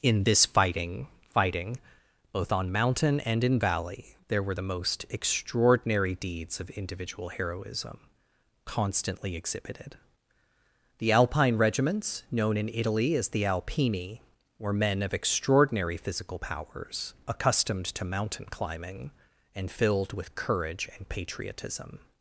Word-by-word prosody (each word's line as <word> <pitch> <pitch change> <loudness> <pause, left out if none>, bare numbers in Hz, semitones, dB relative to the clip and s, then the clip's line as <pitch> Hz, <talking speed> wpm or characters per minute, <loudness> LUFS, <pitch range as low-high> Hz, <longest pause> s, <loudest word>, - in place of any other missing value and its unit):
In 115 -8 +4
this 110 +1 +9
fighting 85 -1 +1 0.3
fighting, 95 +6 +1 0.5
both - - -2
on 95 -1 0
mountain 130 +7 +3
and 115 -2 0
in 125 -1 +4
valley, 85 -4 -2
there 100 - +2
were 95 0 -3
the 90 - -5
most 90 -1 -2
extraordinary 115 -6 +3
deeds 85 -2 -6
of 90 - -9
individual 90 -2 -8
heroism, 90 +1 -6 0.7
constantly 100 -2 -2
exhibited. 80 - -7 1.0
The 110 0 +3
Alpine 125 +1 +6
regiments, 140 - +1
known 110 -3 +1
in 105 +1 -2
Italy 115 +5 +1
as - - +1
the 105 -2 -1
Alpini, 100 - -1 0.4
were 105 -2 -3
men 100 -1 +1
of 100 - -2
extraordinary 115 - +4
physical - - -6
powers, - - -7
accustomed 90 -1 +2
to 85 - -4
mountain 100 +4 -4
climbing, 85 +4 -8 0.4
and 95 -1 -6
filled 100 -4 +1
with - - -9
courage - - -2
and - - -15
patriotism. - - -8
100 Hz, 125 wpm, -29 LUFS, 90-115 Hz, 1.0 s, this